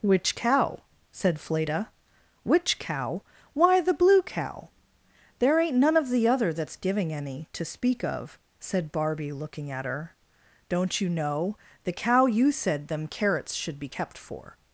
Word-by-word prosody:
"Which 190 -3 +3
cow?" 250 +4 +2 0.3
said 175 -6 0
Fleda. 160 +6 -2 0.5
"Which 345 0 +3
cow? - - -4 0.3
why 360 +4 +6
the 365 +1 +2
blue 375 +2 +7
cow 365 - -7 0.7
there 290 +6 +5
ain't 330 -5 +1
none 300 +6 +5
of 300 -5 +2
the 245 -2 +3
other 235 -8 +2
that's 155 -1 -6
giving 190 -3 -2
any, 145 0 -7
to 170 - -5
speak 245 +9 -2
of," - - -5 0.2
said 180 -6 -3
Barby 155 -1 -2
looking 145 0 -9
at 130 0 -6
her. 150 +6 -6 0.6
"Don't 180 +2 0
you 190 - 0
know, 165 +4 -2 0.3
the 180 - -2
cow 245 +8 +4
you 250 +4 +4
said 145 - -2
them 155 -1 -4
carrots 200 +5 -1
should 155 -4 -5
be 140 - -8
kept - - -7
for?" - - -14
185 Hz, 165 wpm, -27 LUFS, 155-255 Hz, 0.7 s, blue